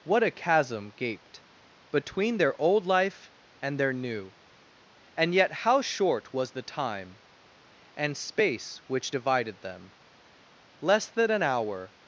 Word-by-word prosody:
What 215 +8 +4
a 205 - +3
chasm 125 -13 +1
gaped 115 -6 -7 0.5
between 200 +9 -1
their 135 - +3
old 180 +7 +4
life 190 +1 +1 0.3
and 140 +1 -4
their 135 -1 +2
new! 115 -7 -7 0.8
And 165 +2 +2
yet 190 -1 +6
how 250 +5 +5
short 200 - -1
was 130 -1 -3
the 130 - -8
time 100 -4 -7 0.8
and 150 -1 -2
space - - -1
which 130 +2 -3
divided 125 -7 -1
them! 95 0 -13 0.9
Less 200 +8 +3
than 230 -1 +2
an 215 - +2
hour 105 -8 -2
140 Hz, 135 wpm, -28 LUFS, 115-185 Hz, 0.9 s, yet